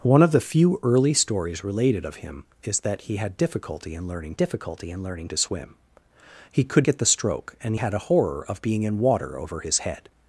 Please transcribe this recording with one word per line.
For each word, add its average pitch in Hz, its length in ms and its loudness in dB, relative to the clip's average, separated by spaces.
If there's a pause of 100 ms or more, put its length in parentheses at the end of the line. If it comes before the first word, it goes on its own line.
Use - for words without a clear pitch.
One 139 220 8
of 170 80 6
the 139 100 4
few 175 400 4
early 131 320 4
stories 87 500 -2
related 104 420 0
of 78 120 -8
him 73 280 -14 (180)
is 104 160 -4
that 101 220 -4
he 107 160 -6
had 101 200 -6
difficulty 80 560 -4
in 87 140 -8
learning 82 300 -8
difficulty 85 520 -4
in 92 140 -8
learning 90 260 -8
to - 80 -6
swim. - 380 -4 (760)
He 139 100 4
could 131 240 4
get - 160 0
the 113 80 0
stroke - 560 -2
and 110 120 -2
had 107 200 -2
a 104 140 -6
horror 98 420 2
of 104 120 -6
being 110 220 -2
in 107 160 -2
water 101 400 0
over 80 220 -8
his 80 200 -2
head. - 300 -8 (200)